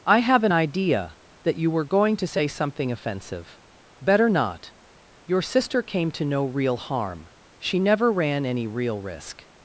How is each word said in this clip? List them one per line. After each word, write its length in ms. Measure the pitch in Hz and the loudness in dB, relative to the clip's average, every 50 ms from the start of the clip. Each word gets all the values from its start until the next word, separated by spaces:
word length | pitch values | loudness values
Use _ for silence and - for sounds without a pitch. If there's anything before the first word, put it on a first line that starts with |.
| _ | _
I 140 | 180 202 240 | 6 4 4
have 240 | 233 240 262 240 220 | 6 4 4 4 4
an 100 | 208 | 4
idea 640 | 175 165 165 151 139 185 190 180 135 101 90 85 - - - - - - | 4 4 2 2 0 -2 0 2 2 0 0 -6 -12 -20 -20 -20 -20 -4
that 140 | - 170 - | -2 -2 0
you 140 | - 165 165 | 2 0 0
were 120 | 160 165 | 2 0
going 320 | 151 139 185 196 208 214 220 | -2 2 2 2 4 2 2
to 100 | - 190 | 0 -4
say 240 | 165 - - 151 143 | -4 -2 -2 -2 -2
something 440 | - - 151 143 - - 139 127 | -2 -4 -4 -4 -2 -4 -4 -4
offensive. 680 | 120 - - 117 101 98 - - 95 87 85 - - - - - - - - - - - | -4 -4 -6 -6 -6 -6 -8 -10 -10 -10 -10 -14 -20 -20 -20 -20 -20 -20 -20 -20 -20 -4
Better 260 | 131 185 196 208 233 233 | 2 2 4 4 4 4
not. 440 | 202 156 120 98 85 82 - - - - - - - - - - - - - | 4 2 2 0 -2 -8 -16 -20 -20 -20 -20 -20 -20 -20 -20 -20 -20 -20 -4
Your 140 | - 180 185 | -2 -2 -2
sister 420 | 175 - - 262 254 - - 254 | -2 2 0 0 0 2 -2 -2
came 300 | 233 - - 185 165 165 | -2 -2 -4 -2 -2 -2
to 140 | - - 156 | -2 -2 -2
no 180 | 143 139 139 139 | -2 0 0 -2
real 320 | 131 127 139 135 131 123 | -2 -2 0 0 0 0
harm. 540 | 117 - - 139 123 107 95 87 82 80 - - - - - - - | -2 -4 -4 -4 -4 -4 -4 -6 -10 -16 -20 -20 -20 -20 -20 -20 -10
She 220 | - - - 180 | -6 -2 0 2
never 320 | 190 202 214 202 233 240 | 2 2 2 4 2 2
ran 320 | 214 185 160 147 143 143 139 | 2 2 0 0 0 0 -2
any 220 | 127 123 123 117 | -2 -2 -2 -4
real 340 | 110 107 120 123 120 107 101 | -4 -4 -4 -2 -2 -4 -4
risk." 460 | 98 98 85 73 - - - - - - - - | -6 -10 -10 -10 -14 -16 -16 -18 -20 -20 -20 -20